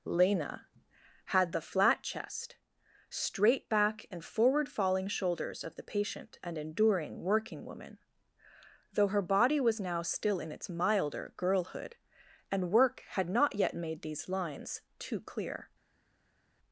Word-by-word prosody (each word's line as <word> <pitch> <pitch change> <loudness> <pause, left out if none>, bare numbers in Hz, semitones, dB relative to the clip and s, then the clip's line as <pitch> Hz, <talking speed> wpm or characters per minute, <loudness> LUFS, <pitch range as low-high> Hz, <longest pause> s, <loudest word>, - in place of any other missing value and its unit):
Lena 180 -2 +2 0.6
had 185 -2 +3
the 165 - -1
flat 190 +4 +4
chest, - - -6 0.5
straight 230 +7 +2
back 215 0 +2
and 175 -5 -9
forward 265 +6 +3
falling 190 -7 0
shoulders 185 -3 -2
of 165 - -8
the - - -10
patient 205 +2 -4
and 170 -2 -5
enduring 160 +3 +1
working 215 +4 0
woman, - - -12 0.9
though 205 -1 +4
her 205 +1 +2
body 235 - +4
was 230 -4 +2
now 175 -3 -2
still 185 +3 0
in 160 - -6
its 165 - -8
milder 175 -2 0
girlhood 185 - -1 0.5
and 190 -2 -1
work 255 +3 +5
had 190 -3 -1
not 240 +6 +3
yet 205 - +2
made 160 -2 -5
these 155 +1 -6
lines 180 -6 -4 0.2
too - - -4
clear. - - -7
190 Hz, 135 wpm, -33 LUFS, 175-215 Hz, 0.9 s, work